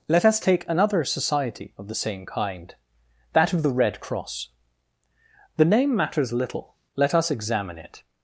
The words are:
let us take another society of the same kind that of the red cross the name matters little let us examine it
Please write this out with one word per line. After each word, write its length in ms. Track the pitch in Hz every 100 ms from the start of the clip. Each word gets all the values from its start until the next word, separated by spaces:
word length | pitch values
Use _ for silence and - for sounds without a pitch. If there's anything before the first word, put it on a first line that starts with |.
| -
let 180 | 170
us 140 | 220 220
take 260 | - 180 -
another 380 | 165 202 190
society 680 | 135 - - 147 131 - - -
of 100 | 101
the 60 |
same 320 | 110 117 95 95
kind 480 | - 101 92 87 - _ _ _ _ _
that 200 | 156 170
of 100 | 170
the 100 | 147
red 280 | 123 113 101
cross 480 | - 107 - - - _ _ _ _ _ _ _ _ _ _ -
the 80 |
name 300 | 160 220 285
matters 380 | 226 151 - 123
little 440 | 120 127 - - _ _ -
let 180 | 139
us 160 | 165 -
examine 460 | 127 104 110 95 82
it 260 | - - _ _